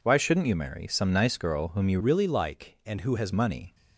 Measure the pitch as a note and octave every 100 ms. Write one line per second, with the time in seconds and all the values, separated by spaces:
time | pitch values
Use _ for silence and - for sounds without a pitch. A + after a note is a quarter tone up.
0 | A2+ C#3+ - E3+ C#3+ F2 C#2 - - -
1 | F#2+ F#2+ A#2+ - E2+ D2+ D#2+ F2+ F#2+ F#2
2 | A2 F3 G3 B2+ D#2 D2 - _ - G#2
3 | G#2 A2+ G2+ F#3+ A3+ C#2 F#2 _ _